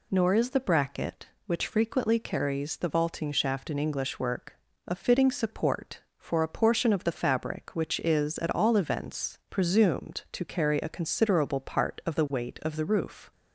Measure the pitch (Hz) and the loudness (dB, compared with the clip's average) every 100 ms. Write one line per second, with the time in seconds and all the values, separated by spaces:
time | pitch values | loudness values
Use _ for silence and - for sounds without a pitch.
0 | _ 185 180 208 247 262 - 160 135 - | _ 2 4 4 2 -2 2 2 0 -4
1 | 147 _ - _ - 170 - 220 226 269 | -6 _ -20 _ -6 -4 -2 -2 0 0
2 | - 226 - 135 143 139 147 - 170 165 | 2 0 0 -2 -2 -2 -4 -4 -2 0
3 | 165 - 147 147 139 131 - 143 156 139 | -2 -2 -4 -2 -2 -4 -4 -2 -2 -2
4 | 135 - 123 123 - _ _ _ - - | -4 -4 -4 -4 -8 _ _ _ -8 -2
5 | - 240 262 - 214 - 151 - - - | 4 4 4 2 -6 0 0 0 -6 -18
6 | _ _ - 165 160 - 226 233 233 202 | _ _ -4 -2 -2 2 2 4 2 2
7 | - - 156 131 - - - 165 160 - | 0 0 0 0 -2 -8 -6 -4 -4 -2
8 | - 151 147 - 165 - 214 220 160 - | 2 2 0 -2 -2 2 2 2 2 -2
9 | - - - - _ - 175 196 196 131 | -4 -8 -8 -10 _ -2 2 4 4 2
10 | - - - - - - 151 147 - - | -4 -12 -14 -10 -6 0 0 0 -2 -4
11 | 165 - 220 175 143 135 - - - - | -4 0 2 4 2 -2 -2 -2 -2 -4
12 | - 156 147 127 120 - 156 151 156 208 | -4 -2 0 -2 -4 -6 -6 -4 -2 0
13 | - - - _ _ | -2 -10 -20 _ _